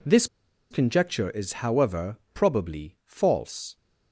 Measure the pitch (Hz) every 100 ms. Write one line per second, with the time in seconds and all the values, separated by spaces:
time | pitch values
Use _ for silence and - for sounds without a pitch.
0 | 147 233 - _ _ _ _ - 123 175
1 | 180 - 92 104 92 - 120 120 127 87
2 | 92 113 _ - 202 123 82 76 76 _
3 | _ - 190 107 - - - - _ _
4 | _